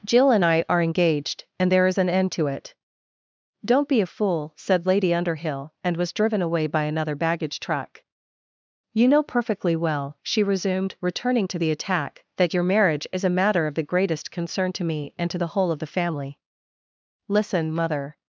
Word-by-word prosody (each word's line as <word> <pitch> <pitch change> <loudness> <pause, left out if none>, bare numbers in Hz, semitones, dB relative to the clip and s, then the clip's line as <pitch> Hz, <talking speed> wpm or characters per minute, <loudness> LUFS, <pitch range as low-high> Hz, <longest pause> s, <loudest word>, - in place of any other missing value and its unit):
"Jill 245 +6 +5
and 205 -7 +4
I 165 -1 +4
are 175 -1 +4
engaged, 165 -3 +1
and 185 0 +2
there 185 0 +5
is 185 - -1
an 185 -1 +3
end 185 +1 +1
to 155 -4 0
it." 135 0 -7 0.9
"Don't 275 +4 +3
be 265 -6 +3
a 195 - +2
fool," 165 -5 -2
said 185 -2 0
Lady 185 -2 +3
Underhill, 160 -4 -3
and 175 -2 -1
was 175 -1 -2
driven 215 -2 +1
away 165 -2 0
by 155 0 0
another 150 0 -2
baggage 165 -1 -2
truck. - - -5 0.9
"You 235 +3 +5
know 295 +3 +6
perfectly 215 - -1
well," 150 -3 -2
she 215 - +1
resumed, 190 -1 -1
returning 215 +3 0
to 180 - -5
the 165 -2 +1
attack, 160 -1 -3
"that 180 -2 +2
your 175 -1 +2
marriage 185 -6 +3
is 185 +1 -2
a - - +3
matter 185 -2 +2
of 150 - -4
the 160 - -2
greatest 180 0 -1
concern 185 +2 -2
to 180 -1 -5
me 155 -3 -4
and 175 0 -2
to 180 - -4
the 175 -1 -1
whole 185 +1 0
of 160 - -2
the 160 - -5
family." 145 -4 -4 0.9
"Listen, 200 -6 0
mother!" 150 -3 -3
175 Hz, 190 wpm, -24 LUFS, 160-190 Hz, 0.9 s, know